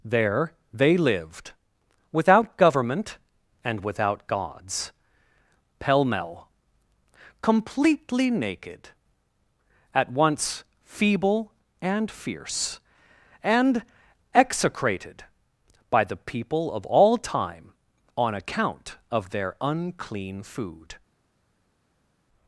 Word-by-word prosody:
There 120 +8 +1 0.2
they 145 +10 +5
lived, 85 - -1 0.6
without 190 +7 +6
government 165 - +3 0.5
and 115 -5 -4
without 105 -1 -2
gods, 95 +1 -5 0.9
pell 140 0 +3
mell, 120 -3 -5 0.9
completely 260 +3 +2
naked, 100 - -5 1.0
at 130 -2 +2
once 150 +3 +1 0.2
feeble 210 +1 +1 0.3
and 205 +4 -1
fierce, - - -5 0.6
and 240 +1 +3 0.5
execrated - - +2 0.7
by - - +6
the - - -8
people 155 +7 -4
of - - -7
all 215 +5 +7
time 85 - -6 0.4
on - - +1
account - - -4
of 110 -5 -3
their 95 -3 -5
unclean 130 - -6
food. 85 -9 -11
150 Hz, 85 wpm, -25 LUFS, -, 1.0 s, all